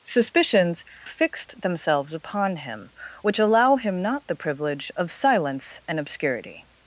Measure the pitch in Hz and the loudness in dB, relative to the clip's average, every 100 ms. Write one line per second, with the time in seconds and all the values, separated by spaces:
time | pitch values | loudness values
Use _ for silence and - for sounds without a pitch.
0 | - 247 226 339 330 208 175 170 - - | 0 2 4 2 4 4 2 -2 -10 -18
1 | - - 320 - - - 185 170 - 147 | -16 -2 -2 -2 -6 -4 -4 -2 2 0
2 | 143 160 - 202 196 170 139 107 - - | 0 -8 -6 -4 -2 -4 -10 -12 -16 -18
3 | - - 208 202 214 226 254 269 220 180 | -20 -4 -2 2 4 6 6 4 2 -2
4 | 196 277 - 160 160 139 151 143 - - | -2 -4 -4 -4 -4 -2 -4 -4 -6 -6
5 | 175 - 269 226 143 135 - - - 160 | -2 2 4 4 2 -2 -4 -4 -4 -6
6 | 147 - 143 120 95 73 _ _ | -4 -2 -2 -2 -8 -20 _ _